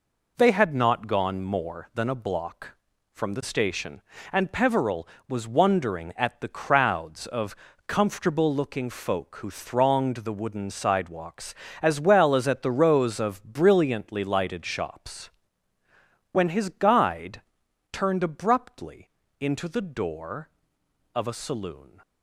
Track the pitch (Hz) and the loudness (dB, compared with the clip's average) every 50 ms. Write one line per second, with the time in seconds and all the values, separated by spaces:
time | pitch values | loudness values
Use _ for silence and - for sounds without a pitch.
0 | _ _ _ _ _ _ _ - 240 226 196 196 214 175 143 127 123 117 117 113 | _ _ _ _ _ _ _ 4 4 4 6 4 2 2 2 2 4 4 2 2
1 | 110 107 107 98 95 92 95 95 95 95 101 92 80 85 85 85 80 _ _ 117 | -2 -2 0 0 0 0 -2 -4 -4 -2 -4 -4 -4 -6 -10 -12 -16 _ _ -4
2 | 113 123 135 123 107 104 92 82 85 87 - _ - - _ _ _ _ _ _ | -2 -2 -4 -4 -4 -4 -4 -4 -4 -8 -12 _ -20 -20 _ _ _ _ _ _
3 | _ _ _ - 117 101 101 117 - - - 135 110 95 85 - - 80 73 - | _ _ _ -6 -6 -4 -4 -6 -8 -4 -2 0 0 0 -2 -6 -10 -10 -12 -16
4 | _ _ - - - - - 190 190 180 - 180 240 262 226 208 135 107 92 82 | _ _ -20 -20 -16 -4 -2 -2 -2 -2 0 0 2 2 2 2 0 0 -2 -4
5 | 82 - - - _ - 131 120 110 113 117 147 185 196 196 185 139 113 92 85 | -8 -14 -20 -20 _ -6 -6 -6 -6 0 4 4 4 6 4 2 0 -2 -4 -4
6 | 82 82 - - 123 117 _ _ - 110 - - - - 147 139 131 113 95 82 | -8 -10 -4 -2 -4 -4 _ _ -10 -10 -10 -12 0 4 4 6 6 4 2 -2
7 | 82 80 78 - - - - 120 107 101 - _ - - _ _ _ - - 202 | -6 -12 -14 -16 -14 -8 -4 -4 -6 -6 -8 _ -20 -20 _ _ _ -4 0 2
8 | 208 202 - - - 175 151 160 160 151 139 139 143 - - 139 127 120 - - | 2 2 0 -2 -4 -2 0 0 0 0 0 -2 -4 -4 -6 -8 -8 -8 -10 -8
9 | - - 101 85 69 _ - - - 101 - - - - - 120 131 135 135 135 | -4 -4 -4 -4 -6 _ -16 -12 -12 -12 -12 -12 -14 -4 2 2 4 4 4 2
10 | 135 131 120 120 104 113 107 98 110 113 101 104 98 98 - - - 107 98 95 | 0 -2 -4 -4 -6 -8 -6 -6 -6 -6 -6 -6 -8 -8 -8 -2 0 2 2 2
11 | 90 85 82 80 80 82 _ - - - - - - - - - - 160 151 143 | 0 -4 -10 -12 -12 -14 _ -16 -16 -16 -16 -18 -18 -18 -10 0 0 0 0 2
12 | 147 185 208 196 170 147 139 131 120 139 127 - - 135 123 131 160 165 151 139 | 6 6 8 8 8 6 6 4 2 0 -2 0 -2 -2 2 4 6 6 6 4
13 | 127 117 104 113 113 107 95 - - 104 113 139 165 202 202 180 156 135 120 107 | 4 2 0 -2 -2 -4 -4 -8 -18 -12 -2 4 6 6 6 6 4 2 0 -4
14 | 98 - 104 104 98 95 101 95 95 90 92 85 - - - - 85 - - - | -6 -6 -4 -4 -2 0 0 0 0 -2 -6 -8 -8 -8 -6 -4 -6 -6 -8 -16
15 | _ - - - - - _ _ _ _ _ _ _ _ _ _ _ _ _ _ | _ -18 -16 -16 -18 -20 _ _ _ _ _ _ _ _ _ _ _ _ _ _
16 | _ _ _ _ _ _ - 185 180 175 160 220 208 185 _ _ - 202 240 233 | _ _ _ _ _ _ 0 2 2 2 0 -2 -2 -4 _ _ 4 6 6 6
17 | 143 92 82 82 82 92 110 - _ _ _ _ _ _ _ _ _ _ - - | 4 2 -2 -6 -10 -14 -14 -16 _ _ _ _ _ _ _ _ _ _ -8 -4
18 | 196 190 190 185 180 165 147 - 170 214 240 247 - - _ - - 76 71 - | -2 -2 0 0 -2 -4 -6 -4 0 0 0 0 0 -10 _ -14 -14 -14 -14 -18
19 | - _ _ _ _ _ _ _ 143 143 143 - - 170 - 240 202 170 127 117 | -20 _ _ _ _ _ _ _ -4 -4 -4 -4 -6 -6 -6 -6 -8 -6 -6 -4
20 | 98 85 78 80 82 82 101 143 156 _ _ _ _ _ _ _ _ _ _ _ | -4 -4 -4 -8 -10 -10 -10 -10 -12 _ _ _ _ _ _ _ _ _ _ _
21 | _ _ _ 120 107 120 117 - - - 143 110 95 87 76 71 69 64 53 - | _ _ _ -4 -4 -4 -8 -8 -8 -8 -6 -6 -6 -8 -10 -12 -18 -20 _ -20
22 | _ _ _ _ | _ _ _ _